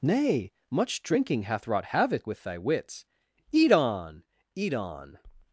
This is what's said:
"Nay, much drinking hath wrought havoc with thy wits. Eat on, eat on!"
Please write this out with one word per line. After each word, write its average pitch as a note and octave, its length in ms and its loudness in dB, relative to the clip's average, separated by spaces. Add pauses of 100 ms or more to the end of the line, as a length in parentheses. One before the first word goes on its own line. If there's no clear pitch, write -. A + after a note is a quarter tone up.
"Nay, F3 480 2 (200)
much F3+ 320 -2
drinking D#3 400 0
hath G#2+ 240 -4
wrought G2+ 180 0
havoc E3 420 0
with G#2 200 -8
thy F2+ 120 -6
wits. A#2 480 -4 (460)
Eat D#4 220 6
on, F#2+ 500 0 (320)
eat F#3+ 180 -4
on!" D2+ 460 -8 (340)